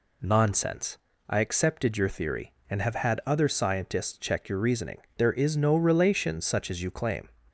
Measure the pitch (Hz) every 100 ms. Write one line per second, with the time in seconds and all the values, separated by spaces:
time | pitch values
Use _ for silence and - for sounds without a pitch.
0 | _ _ 92 110 110 95 98 - - -
1 | _ _ - 104 110 - 160 - 123 104
2 | 95 - 80 60 62 _ _ 98 98 117
3 | 120 110 - 147 147 - 101 95 92 90
4 | - - - 95 - 95 117 117 80 -
5 | _ - 117 - 143 151 147 160 165 165
6 | 185 196 - 80 - 110 - 90 90 -
7 | 117 73 - _ _